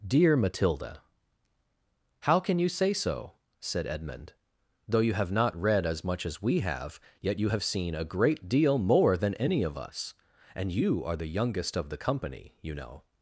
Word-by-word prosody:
"Dear 155 - +6
Matilda, 95 - 0 1.2
how - - +5
can 185 -1 0
you 175 +1 +3
say 190 +2 +1
so?" 200 -1 -3 0.3
said - - -3
Edmund; 75 -3 -8 0.5
"though 115 +1 +3
you 110 0 +3
have 100 -2 -1
not 115 0 +2
read 100 +1 +2
as 80 -1 -3
much 90 -1 -3
as 80 -4 -6
we - - +2
have, - - -5 0.2
yet 100 +2 -2
you 105 +1 +1
have 105 -1 -1
seen 90 -5 -1
a 80 +1 -4
great 95 - +1
deal 140 - +4
more 95 -3 +5
than 100 -1 0
any - - +1
of 75 -2 -3
us, 70 - -8 0.4
and 95 -1 -4
you - - +1
are 85 0 -3
the 80 0 -7
youngest 100 0 -2
of 80 -5 -3
the - - -7
company, 130 - -5
you 80 -1 -8
know. 75 -3 -12
100 Hz, 185 wpm, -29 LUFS, 85-125 Hz, 1.2 s, Dear